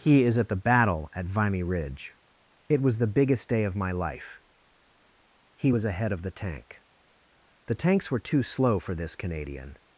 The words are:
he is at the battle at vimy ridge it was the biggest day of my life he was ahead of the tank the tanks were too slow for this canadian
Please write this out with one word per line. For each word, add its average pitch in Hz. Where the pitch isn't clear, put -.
he 143
is 120
at 110
the 107
battle 98
at 90
vimy 98
ridge 85
it 143
was 127
the 117
biggest 127
day 110
of 92
my 95
life 87
he 139
was 117
ahead 101
of 85
the 92
tank 80
the 117
tanks 190
were 120
too 139
slow 120
for 92
this 82
canadian 71